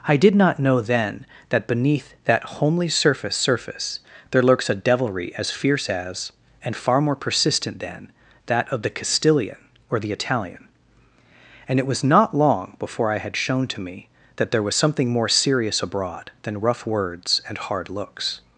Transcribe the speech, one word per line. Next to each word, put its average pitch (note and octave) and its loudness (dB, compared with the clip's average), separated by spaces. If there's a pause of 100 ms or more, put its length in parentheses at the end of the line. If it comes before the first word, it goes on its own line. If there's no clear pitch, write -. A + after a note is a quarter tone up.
I D3+ 6
did F#3+ 8
not G3 4
know C3+ 4
then A2+ -2 (240)
that A#2 0
beneath C3 0 (100)
that A2+ 2
homely E3+ 0
surface C3+ 0
surface - -4 (320)
there C3 4
lurks B2+ 4
a A2 2
devilry G2+ 0
as G#2+ -4
fierce - 0
as, F#2 -6 (320)
and A#2 -6
far B2+ 2
more D3 0
persistent - -2
than, F#2+ -12 (360)
that A#2+ 0
of B2 -2
the G#2+ -2
Castilian C#3 0 (340)
or A#2+ 0
the G#2 -4
Italian. G2 -4 (1000)
And C3 2
it C3 0
was C3 -2
not D#3 4
long G#2+ 2
before G#2+ -2
I G#2+ -2
had G2+ -8
shown C3 -2
to - -8
me F#2 -12 (280)
that A2+ 0
there A2 2
was G2+ -2
something D3 2
more A#2 0
serious B2 0
abroad F#2 -6 (120)
than G#2 -6
rough A#2 0
words F#2 -2
and G2+ -8
hard F#2 -6
looks. - -8 (160)